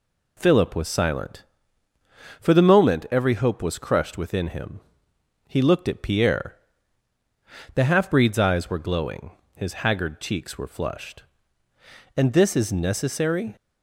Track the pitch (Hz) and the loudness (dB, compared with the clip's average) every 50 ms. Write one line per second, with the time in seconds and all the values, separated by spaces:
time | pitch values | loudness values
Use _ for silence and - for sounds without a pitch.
0 | _ _ _ _ _ _ _ _ - - - 113 87 - - 85 80 - - - | _ _ _ _ _ _ _ _ 2 4 6 6 4 2 -2 -6 -6 -4 -2 -2
1 | 87 82 73 65 50 - - - _ _ _ _ _ _ _ _ _ _ _ _ | 0 0 -2 -4 -8 -12 -16 -20 _ _ _ _ _ _ _ _ _ _ _ _
2 | _ _ _ - - - - _ - - 165 170 180 180 190 208 185 117 85 78 | _ _ _ -20 -20 -20 -20 _ 0 4 4 6 8 8 8 8 6 4 2 -2
3 | - - 123 127 123 131 120 98 131 123 107 - 92 82 - - - - 127 87 | -4 -2 -4 -2 0 0 -2 0 0 -2 -2 -2 -6 -6 -6 -8 -4 0 0 0
4 | 80 - - - 85 - - 95 87 85 - - 65 - - 98 _ _ _ _ | 0 -2 -8 -10 -8 -4 -4 -4 -4 -4 -8 -10 -12 -12 -16 -20 _ _ _ _
5 | _ _ _ _ _ _ _ _ _ _ - 139 127 147 180 - - - - - | _ _ _ _ _ _ _ _ _ _ -2 0 2 2 2 2 0 -6 -6 -6
6 | - - 101 101 117 107 69 50 - - - _ _ _ _ _ _ _ _ _ | -4 -4 0 2 2 0 0 -2 -6 -12 -16 _ _ _ _ _ _ _ _ _
7 | _ _ _ _ _ _ _ _ _ _ - - - - - - 127 135 170 185 | _ _ _ _ _ _ _ _ _ _ -20 -20 -20 -6 -2 0 2 2 2 0
8 | 185 - - 139 120 113 104 110 101 95 90 87 85 - 92 82 76 90 90 85 | 0 2 2 4 4 4 2 2 2 2 2 0 -2 -4 -8 -8 -4 -4 -4 -2
9 | 78 62 50 50 - - - _ _ _ _ - 101 92 - - - 113 107 92 | -2 -4 -8 -10 -14 -18 -20 _ _ _ _ -10 -10 -10 -8 -4 -2 -2 -2 -2
10 | 90 80 76 _ - - 104 82 67 - - - 69 - - - 82 - 50 - | -4 -8 -8 _ -8 -6 -6 -6 -6 -10 -12 -12 -12 -12 -8 -6 -6 -6 -6 -10
11 | - - - - - _ _ _ _ _ _ _ _ _ _ _ _ - - - | -16 -18 -20 -20 -20 _ _ _ _ _ _ _ _ _ _ _ _ -20 -20 -20
12 | _ _ _ - 135 127 117 165 196 196 - 139 110 - 101 87 85 90 104 - | _ _ _ 0 0 2 4 4 2 4 2 -2 -2 0 -2 -2 -2 -2 -2 -4
13 | - 135 - - 160 156 165 175 226 220 104 _ _ _ _ _ | -6 -8 -4 -4 -4 -4 -4 -4 -8 -10 -14 _ _ _ _ _